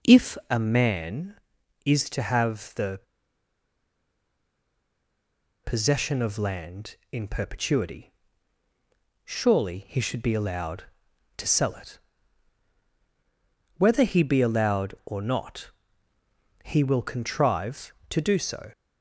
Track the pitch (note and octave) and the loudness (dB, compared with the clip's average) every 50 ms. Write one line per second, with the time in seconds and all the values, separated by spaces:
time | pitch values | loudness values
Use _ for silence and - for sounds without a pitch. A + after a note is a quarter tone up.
0 | _ - A#3+ B3 - - - - _ _ B2 A#2 A2 A2 A2+ B2 B2 A#2 G2+ E2+ | _ 10 10 10 10 4 -12 -14 _ _ -2 0 2 2 2 4 4 2 0 -2
1 | D#2+ E2 G2 C3+ F3+ G3 G#3 - _ _ _ _ _ _ _ _ _ C#3+ C#3+ C#3 | -6 -8 -8 -8 -10 -10 -14 -20 _ _ _ _ _ _ _ _ _ 0 0 0
2 | - - - - A2+ G2 B2+ A#2+ A#2 A#2 A2 G#2 - - - - G#2+ G2 F#2+ G2 | 0 -4 -6 -6 -4 0 0 2 2 0 -2 -6 -14 -12 -6 -4 -4 -4 -6 -10
3 | _ _ _ _ _ _ _ _ _ _ _ _ _ _ _ _ _ _ _ _ | _ _ _ _ _ _ _ _ _ _ _ _ _ _ _ _ _ _ _ _
4 | _ _ _ _ _ _ _ _ _ _ _ _ _ _ _ _ _ _ _ _ | _ _ _ _ _ _ _ _ _ _ _ _ _ _ _ _ _ _ _ _
5 | _ _ _ _ _ _ _ _ _ _ _ _ _ - - A2+ G#2+ C#3+ C#3+ C3+ | _ _ _ _ _ _ _ _ _ _ _ _ _ -4 -4 -2 0 0 0 0
6 | - - D3 B2+ A#2+ G#2+ G2+ G#2+ G#2 G2 F#2+ F2+ D#2+ E2+ F2+ G2 G#2 - - _ | -2 -4 -2 -2 -2 -4 -2 -4 -4 -4 -4 -6 -10 -12 -14 -14 -14 -16 -18 _
7 | _ _ - A#2+ G#2+ F#2+ - - G2 - - - - - D3+ B2+ F#2 - - - | _ _ -10 -10 -8 -6 -6 -6 -6 -6 -8 -10 -2 0 0 0 0 -4 -8 -16
8 | - _ _ _ _ _ _ _ _ _ _ _ _ _ _ _ _ _ _ _ | -18 _ _ _ _ _ _ _ _ _ _ _ _ _ _ _ _ _ _ _
9 | _ _ _ _ _ - - - - B3 A3 D#3 G#2+ F2+ F2 F#2+ - - - B2+ | _ _ _ _ _ -12 -10 0 2 4 4 4 2 -2 -6 -8 -12 -6 -4 -4
10 | A2+ - - A#2+ - A#2+ A2 G#2+ G#2 G2 F2+ F2 E2+ D#2+ E2+ - - - _ _ | -4 -2 -6 -4 -2 -2 -2 0 -2 -4 -4 -4 -6 -6 -8 -10 -14 -20 _ _
11 | _ _ _ _ _ _ _ - - - - - D3 G#2+ - - - - - _ | _ _ _ _ _ _ _ -10 -4 -2 0 0 0 -2 -4 -10 -20 -20 -20 _
12 | _ _ _ _ _ _ _ _ _ _ _ _ _ _ _ _ _ _ _ _ | _ _ _ _ _ _ _ _ _ _ _ _ _ _ _ _ _ _ _ _
13 | _ _ _ _ _ _ _ _ _ _ _ _ _ _ _ - F3+ G#3+ A#3 - | _ _ _ _ _ _ _ _ _ _ _ _ _ _ _ 2 2 4 4 4
14 | C4 F#3 - F3+ D#3 C3+ C#3+ C3 B2 A#2 A2+ A2+ A2 G#2+ G2+ G2 G2 G2 - _ | 2 4 4 2 2 4 4 2 4 2 2 2 2 2 2 0 -2 -4 -8 _
15 | _ - G#2 G2 G2+ A2+ C3 A2 - - - - - - _ _ _ _ _ _ | _ -10 -8 -6 -4 -2 -4 -4 -4 -8 -16 -18 -20 -20 _ _ _ _ _ _
16 | _ _ _ _ _ _ _ _ _ _ _ _ _ - - D3+ C#3+ C3 C#3 B2 | _ _ _ _ _ _ _ _ _ _ _ _ _ -2 0 0 2 2 0 0
17 | - - - A#2+ A2+ - - - D3+ B2+ G2 E2+ F#2+ A2 C#3 - - - _ _ | -2 -4 -8 -6 -6 -6 0 0 2 2 2 -2 -4 -8 -10 -12 -18 -20 _ _
18 | - - - E3 D3+ - G3+ F3+ - - - - - - - _ _ _ _ _ | -16 -4 -4 -2 0 0 0 0 -2 -6 -10 -12 -14 -18 -20 _ _ _ _ _